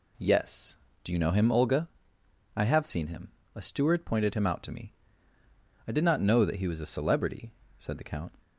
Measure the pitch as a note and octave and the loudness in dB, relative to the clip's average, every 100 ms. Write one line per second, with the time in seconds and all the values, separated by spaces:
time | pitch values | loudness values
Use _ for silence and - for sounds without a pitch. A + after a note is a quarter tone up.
0 | _ _ F2+ F#2+ - - - - _ _ | _ _ 2 2 2 -6 -8 -10 _ _
1 | - F2 D#2+ G2 A2+ - B2 C3 E3 _ | -4 0 2 4 4 4 4 2 -2 _
2 | _ _ _ _ _ - G#2+ D#3 D3 F2 | _ _ _ _ _ -2 2 2 0 -4
3 | D#2 E2+ - _ _ - - - D3 E3+ | -4 -8 -12 _ _ -10 -6 0 0 0
4 | - A2 G#2 A2 G2 - - - G#2 _ | 0 0 0 0 0 -2 -8 -10 -12 _
5 | _ _ _ _ _ _ _ _ - B2 | _ _ _ _ _ _ _ _ -4 0
6 | E3+ C#3+ G2 A#2+ F#2 F2 F#2 D#2+ D#2 - | 2 2 4 4 4 0 -2 -2 -6 -4
7 | D#2 D3 D#2+ - A#2 _ _ - - - | 0 0 0 -4 -14 _ _ -14 -10 -8
8 | - D2 E2 - _ | -8 -8 -8 -14 _